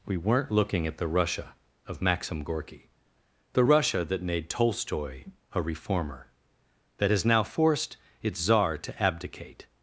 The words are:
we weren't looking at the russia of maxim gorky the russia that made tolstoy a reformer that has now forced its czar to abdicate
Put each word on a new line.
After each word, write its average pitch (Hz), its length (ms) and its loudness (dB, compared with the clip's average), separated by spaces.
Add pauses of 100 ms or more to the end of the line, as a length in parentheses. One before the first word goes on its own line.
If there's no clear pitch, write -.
we 95 120 -2
weren't 113 340 0
looking 101 360 2
at 78 100 -4
the 85 100 -2
russia 82 480 0 (320)
of - 140 -8
maxim 87 420 0
gorky 80 460 -8 (640)
the 127 100 4
russia 123 440 4
that 87 180 -2
made 85 260 -2
tolstoy 76 760 -2 (280)
a 92 80 0
reformer 80 720 -4 (680)
that 101 140 2
has 98 140 2
now 113 180 4
forced 156 540 -2 (240)
its 101 200 -4
czar 90 360 2
to - 260 -6
abdicate - 640 -4 (160)